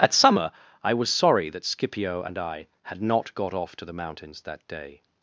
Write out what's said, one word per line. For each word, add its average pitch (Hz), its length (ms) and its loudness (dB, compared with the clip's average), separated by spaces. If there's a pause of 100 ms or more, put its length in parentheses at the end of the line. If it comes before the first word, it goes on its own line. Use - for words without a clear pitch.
At - 140 4
summer 85 340 6 (340)
I 110 120 2
was 120 160 0
sorry 107 400 4
that 87 120 -10
Scipio 92 600 -4
and 90 160 -8
I 80 260 -6 (200)
had 92 180 -8
not 110 340 -2
got 92 180 -4
off 90 220 -6
to - 100 -14
the 85 80 -12
mountains 80 500 -12
that 76 260 -12
day. 71 320 -12 (220)